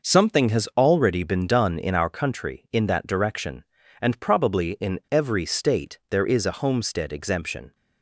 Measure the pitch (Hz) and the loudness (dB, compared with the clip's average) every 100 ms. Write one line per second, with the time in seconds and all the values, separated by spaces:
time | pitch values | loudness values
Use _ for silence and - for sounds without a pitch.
0 | - 180 220 151 120 113 - - 135 170 | 4 4 4 2 2 0 0 2 4 6
1 | 117 87 85 92 92 120 101 82 - 90 | 4 2 -2 -2 2 2 2 0 -2 0
2 | 82 - 143 120 78 65 _ 117 107 87 | -2 -2 -4 -4 -8 -10 _ -2 0 -2
3 | - 95 104 - - 65 _ _ _ - | -2 -2 -2 -4 -10 -10 _ _ _ -4
4 | 117 120 - 202 127 95 85 101 101 92 | -2 -2 0 2 2 0 -2 -4 -4 -6
5 | _ 147 143 104 78 - 151 113 69 - | _ -2 0 -4 -2 -2 0 0 -4 -18
6 | _ 98 - 123 92 - 139 131 - - | _ -2 2 0 0 -4 -2 -2 -2 -6
7 | 76 76 87 90 80 - 62 _ _ _ | -6 -8 -4 -4 -4 -10 -14 _ _ _